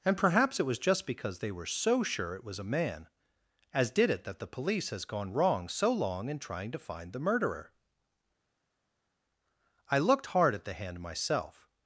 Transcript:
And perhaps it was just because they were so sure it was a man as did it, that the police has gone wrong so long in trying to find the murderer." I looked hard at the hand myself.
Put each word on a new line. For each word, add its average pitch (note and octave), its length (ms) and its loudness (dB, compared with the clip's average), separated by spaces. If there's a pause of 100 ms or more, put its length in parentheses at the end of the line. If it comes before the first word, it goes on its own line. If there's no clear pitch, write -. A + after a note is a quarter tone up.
And F#3 140 2
perhaps G3+ 420 4
it E3 60 2
was B2 140 0
just F#3 260 2
because G#2+ 340 -4
they G#2+ 120 -2
were F2 160 -8
so A#3+ 360 2
sure F2+ 320 -2
it F#2+ 80 -12
was G2+ 160 -8
a - 40 -8
man G#2 440 -4 (680)
as B2+ 160 2
did G#3+ 200 4
it, G2 160 -2
that G2 140 -8
the G2+ 80 -8
police F3 420 -4
has G2 160 -6
gone G2+ 260 -4
wrong A#2 380 2
so A3+ 240 2
long G#2 340 0
in D3+ 100 -4
trying G2 340 -6
to B2+ 80 -8
find F2 340 -10
the B2+ 60 -6
murderer." D#3 520 0 (2250)
I C#3 80 6
looked B3 300 4
hard E3 260 6
at G2 120 -8
the F#2+ 80 -6
hand F2+ 260 -6
myself. F2 680 -4 (180)